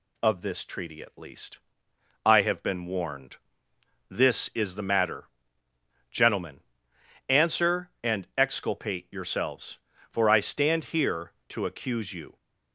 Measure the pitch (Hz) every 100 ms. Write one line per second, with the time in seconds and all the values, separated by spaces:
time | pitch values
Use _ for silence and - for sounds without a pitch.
0 | _ _ 113 92 98 87 - - 85 76
1 | - - 78 62 - - _ _ _ _
2 | _ _ 110 110 104 95 110 90 87 92
3 | 82 69 65 - _ _ _ _ _ _
4 | _ 95 131 117 - 117 101 92 98 98
5 | 90 71 - _ _ _ _ _ _ _
6 | _ - 117 101 82 71 _ _ _ _
7 | _ - - 135 165 - 175 180 180 _
8 | 120 104 90 - 135 - 117 101 110 92
9 | _ 98 90 - 82 71 - - _ _
10 | - 117 110 110 - - 143 165 139 160
11 | 123 85 85 _ _ - 95 - 131 117
12 | 104 90 71 _ _ _ _